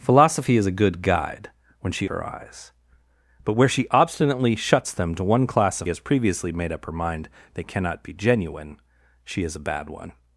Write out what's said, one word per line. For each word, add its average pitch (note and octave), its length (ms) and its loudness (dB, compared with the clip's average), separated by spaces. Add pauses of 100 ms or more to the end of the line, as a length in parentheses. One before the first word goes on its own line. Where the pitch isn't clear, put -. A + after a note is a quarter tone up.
Philosophy C3 560 4
is G#2 80 4
a G2 60 0
good F#2 320 0
guide E2+ 480 -2 (300)
when F#2 120 -4
she - 160 -6
her E2 180 -6
eyes, - 500 -14 (720)
but G#2+ 100 0
where B2+ 120 6
she B2+ 240 0
obstinately C3 640 2
shuts - 380 0
them E2+ 220 -2
to F#2 100 -4
one A#2+ 220 4
class G2 340 2
of F2+ 80 -4
has E2 140 -4
previously G#2 500 0
made E2+ 220 -4
up - 140 -10
her D#2+ 80 -10
mind E2 360 -6 (240)
they F2 100 -10
cannot F2 400 -6
be - 120 -14
genuine, E2+ 640 -2 (460)
she - 180 -6
is D#2+ 120 -6
a D2 120 -10
bad D2+ 240 -6
one. E2+ 220 -14 (240)